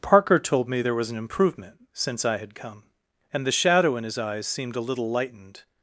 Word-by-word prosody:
Parker 200 -3 +6
told 130 -6 0
me 125 -1 -1
there 120 -1 0
was 115 -1 -2
an 115 - -7
improvement 155 +11 -1 0.2
since 125 -3 -3
I 115 -2 +1
had 105 0 -14
come: 105 -3 -14 0.5
and 145 -2 -3
the 135 - +1
shadow 175 -2 +5
in 115 - -6
his 110 +2 -7
eyes 105 -3 -5
seemed 125 -3 -4
a 120 - -3
little 120 -2 -4
lightened. 115 -6 -6
120 Hz, 215 wpm, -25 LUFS, 110-135 Hz, 0.5 s, Parker